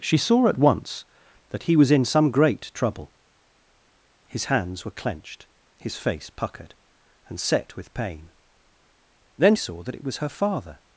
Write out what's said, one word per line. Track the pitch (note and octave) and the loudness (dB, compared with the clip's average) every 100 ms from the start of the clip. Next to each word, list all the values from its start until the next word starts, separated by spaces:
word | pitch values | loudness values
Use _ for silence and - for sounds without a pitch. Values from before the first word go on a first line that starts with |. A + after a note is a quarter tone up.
She | - D#3+ | 2 0
saw | - A#3+ A#3+ | 4 4 4
at | - | 4
once | C#3+ F2+ - - - _ _ _ _ | 4 4 -4 -16 -18 _ _ _ _
that | - | -6
he | - | 2
was | D#3+ C3 | 6 6
in | C#3+ | 6
some | B2 D#3 D3+ | 4 2 2
great | A#2+ D3+ G#2+ - | 4 2 2 -8
trouble. | - A#2 G#2+ - _ _ _ _ _ _ _ _ _ _ _ | -4 -4 -4 -16 _ _ _ _ _ _ _ _ _ _ _
His | _ - | _ -8
hands | - C3+ F2+ F2+ | 0 0 0 -8
were | A2 - | -10 -6
clenched, | B2+ D#2 - - - _ _ _ | -6 -6 -12 -20 -20 _ _ _
his | A2+ | -10
face | - A#2+ D#2+ - | -4 -4 -4 -10
puckered | - G#2+ - E2+ - _ _ _ _ _ | -10 -10 -10 -20 -20 _ _ _ _ _
and | F2+ | -8
set | - D3 - - | -2 -2 -4 -16
with | - | -12
pain. | - G#2+ D#2+ E2 _ _ _ _ _ _ _ _ _ _ - | -8 -8 -10 -18 _ _ _ _ _ _ _ _ _ _ 2
Then | F3+ G#3+ | 4 4
saw | - E2+ | -2 -10
that | F2 | -10
it | - | -8
was | C#3 - | -10 -6
her | D3+ | -8
father. | - G#3 F3 F2+ C#2+ _ | -4 -4 -4 -8 -20 _